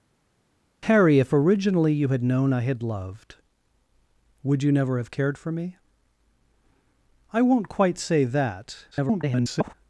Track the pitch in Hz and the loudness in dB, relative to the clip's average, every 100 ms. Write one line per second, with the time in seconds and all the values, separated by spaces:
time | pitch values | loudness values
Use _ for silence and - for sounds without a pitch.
0 | _ _ _ _ _ _ _ _ - 220 | _ _ _ _ _ _ _ _ 2 4
1 | 175 139 127 147 151 202 196 180 160 151 | 6 4 4 2 2 2 2 2 2 0
2 | 139 131 123 127 139 123 120 123 117 104 | 0 0 0 0 0 0 -2 -4 -6 -8
3 | 92 101 _ - _ _ _ _ _ _ | -10 -14 _ -20 _ _ _ _ _ _
4 | _ _ _ _ 131 143 143 139 131 123 | _ _ _ _ -4 0 2 0 0 -4
5 | 117 - 139 139 165 165 175 - _ _ | -6 -4 -4 -4 -8 -8 -10 -14 _ _
6 | _ _ _ _ _ _ _ _ _ _ | _ _ _ _ _ _ _ _ _ _
7 | _ _ _ 220 247 254 185 - 190 175 | _ _ _ 0 2 2 -2 0 0 0
8 | - 160 127 139 127 92 - - - - | 0 0 2 0 -4 -6 -16 -20 -10 -4
9 | 139 208 151 123 120 - - - | -2 -2 -2 -2 -2 -4 -6 -8